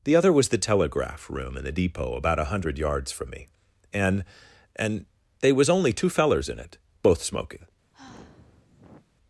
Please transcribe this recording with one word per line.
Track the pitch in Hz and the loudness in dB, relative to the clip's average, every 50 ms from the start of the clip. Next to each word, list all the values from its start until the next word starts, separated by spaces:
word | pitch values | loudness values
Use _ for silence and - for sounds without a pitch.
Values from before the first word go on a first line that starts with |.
| _ | _
The | 139 156 | 4 4
other | 165 180 196 165 | 4 6 6 6
was | 143 127 - | 4 4 2
the | - | 0
telegraph | 101 - - 107 98 85 71 - 69 64 - - - - - | -2 0 0 2 2 2 0 0 -4 -4 -4 -8 -14 -12 -10
room | - 69 67 64 65 | -10 -8 -8 -8 -10
in | 65 65 | -8 -8
the | 69 | -6
depot | 76 92 90 87 - - 67 60 62 | -2 -2 -2 -2 -2 -4 -6 -6 -6
about | 62 76 85 82 - | -4 -2 -2 0 0
a | 78 | -2
hundred | 73 107 101 87 80 71 71 | -4 -4 -4 -4 -4 -4 -2
yards | 76 73 71 69 65 - | -2 -2 -2 -4 -6 -8
from | - - - - | -10 -10 -12 -12
me, | - - - _ _ _ _ _ _ _ _ _ - | -12 -16 -18 _ _ _ _ _ _ _ _ _ -2
and | 101 98 95 95 101 92 - - - - - - _ _ _ _ | 0 2 2 0 0 -4 -10 -18 -20 -20 -20 -20 _ _ _ _
and | - 110 107 107 104 - _ _ _ _ _ _ _ | -6 -4 -4 -4 -6 -8 _ _ _ _ _ _ _
they | - 135 | 2 4
was | 139 131 143 147 | 4 4 4 4
only | 175 190 180 - - | 4 4 2 0 0
two | - - 180 | 2 -2 0
fellers | - - 156 147 98 71 65 - | 2 2 2 4 2 2 0 -4
in | 57 55 | -10 -12
it, | 62 - - _ _ _ _ _ | -14 -18 -20 _ _ _ _ _
both | - 104 87 - | 4 4 4 4
smoking. | - - - - - - - - - _ _ _ _ _ _ _ - - - - - - - - - _ _ _ _ _ _ _ - - - - _ _ _ _ _ | 0 -8 -6 -8 -8 -8 -14 -20 -20 _ _ _ _ _ _ _ -20 -20 -20 -20 -20 -20 -20 -20 -20 _ _ _ _ _ _ _ -20 -20 -20 -20 _ _ _ _ _